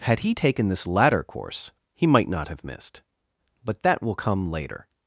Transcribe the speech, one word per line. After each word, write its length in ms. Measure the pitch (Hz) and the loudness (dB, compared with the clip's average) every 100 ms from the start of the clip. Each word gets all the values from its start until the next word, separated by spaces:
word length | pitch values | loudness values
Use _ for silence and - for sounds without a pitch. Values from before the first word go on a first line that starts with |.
Had 180 | - 113 | 0 0
he 140 | 214 | 0
taken 380 | 233 147 131 104 | 0 0 2 0
this 180 | 90 87 | 0 0
latter 360 | 92 139 92 | 4 4 4
course, 480 | - - 50 - - _ _ | -2 -12 -12 -14 -16 _ _
he 140 | _ 165 | _ 4
might 220 | 131 98 | 4 4
not 180 | 87 76 | -4 -6
have 160 | 76 | -10
missed 380 | 69 62 - - _ _ _ _ _ _ | -12 -12 -14 -18 _ _ _ _ _ _
But 180 | 110 107 | -8 0
that 180 | - - | 0 0
will 140 | 113 | -2
come 380 | 98 - 98 90 | -2 0 0 0
later. 360 | 80 67 50 - _ | -4 -6 -12 -16 _